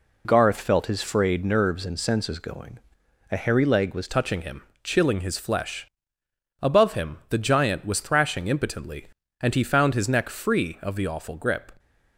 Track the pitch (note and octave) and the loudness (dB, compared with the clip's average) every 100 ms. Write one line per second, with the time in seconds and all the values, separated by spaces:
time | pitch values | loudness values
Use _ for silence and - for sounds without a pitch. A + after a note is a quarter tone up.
0 | _ _ - A2+ A2+ - - F#2 - G2+ | _ _ 2 6 6 2 2 2 2 -4
1 | - A2 F#2+ F2+ G2 G#2+ G2 F2 F#2+ E2+ | -2 0 2 0 0 2 2 -2 -6 -4
2 | - A2+ - D#2+ - - - A#2+ _ _ | 0 0 -2 -8 -10 -12 -14 -18 _ _
3 | _ _ _ G2 - A#2+ C#3+ G#2+ F#2+ F2+ | _ _ _ -4 2 2 4 2 2 -4
4 | - C3 - F#2+ D#2 C#2+ - _ - - | -2 -2 -2 -6 -6 -12 -18 _ -2 2
5 | D#3+ G2 F#2+ - - G#2 - - - _ | 2 2 -2 -6 -4 -4 -4 -12 -16 _
6 | _ _ _ _ _ _ C#3 F#3 A3 - | _ _ _ _ _ _ 2 4 4 2
7 | D#2+ - _ A2+ A2 C#3 C3 F2 G2+ G2+ | -6 -10 _ -2 2 2 2 0 -2 -4
8 | - D3+ D3 - F2+ C#3 - - D2+ D2 | 0 2 2 -2 -2 0 -2 -4 -10 -12
9 | - _ _ _ B2 D#3 D#3 C#3+ C#3+ A#2 | -14 _ _ _ 0 0 2 4 4 2
10 | G2+ B2+ - - - A3 F2 - G2+ G2+ | 0 0 -2 -6 0 0 0 -6 -8 -4
11 | F#2+ D#2+ - D#2+ A#2+ F#2+ - - _ _ | -4 -4 -10 -6 -2 -4 -6 -20 _ _
12 | _ | _